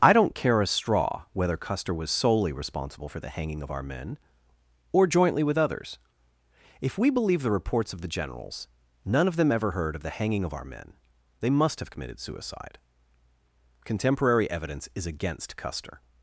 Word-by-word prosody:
I - - +12
don't 220 -6 +6
care 120 -4 +4
a 100 - +1
straw - - +1
whether 90 -2 0
Custer - - -4
was 80 -1 -5
solely 110 - +3
responsible 75 +1 -7
for - - -9
the - - -11
hanging 75 -1 -5
of 70 - -9
our 70 -1 -5
men, 65 -2 -9 0.8
or 190 +1 +8
jointly 175 -2 +4
with 150 +1 +1
others. 155 - 0 0.8
If 135 +5 -3
we 255 +8 +5
believe 200 - +2
the 115 - +1
reports 105 +2 0
of 90 - -11
the 90 - -6
generals, 65 -6 -7 0.4
none 175 - +4
of 185 - 0
them 165 -3 +5
ever 110 -4 +1
heard 80 -3 -2
of 75 - -14
the 80 0 -7
hanging 110 -3 0
of 80 - -6
our 80 - -7
men; 65 -2 -15 0.5
they 115 - +1
must 145 +2 +3
have - - -8
committed - - -11
suicide. - - -10 1.0
Contemporary 120 0 +3
evidence 80 -4 -6
is 100 - -5
against 80 -4 -6
Custer. - - -8
105 Hz, 180 wpm, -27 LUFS, -, 1.0 s, I